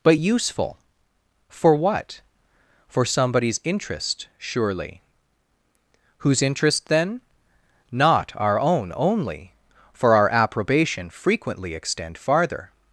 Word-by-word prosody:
But 160 -1 +7
useful! 205 +10 -1 0.7
For 165 -3 +4
what? 185 +8 -2 0.7
For 125 - 0
somebody's 125 -4 +1
interest, 190 +6 -4
surely! 105 -7 -5 1.2
Whose 135 -4 +2
interest 140 +2 +1
then? 175 +10 +1 0.7
Not - - +3
our 105 -1 +1
own 180 -1 0
only; 170 - -2 0.4
for 115 - +4
our 105 -1 +6
approbation 115 - +1
frequently 95 - -3
extend 80 0 -6
farther. - - 0
135 Hz, 95 wpm, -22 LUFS, 105-165 Hz, 1.2 s, But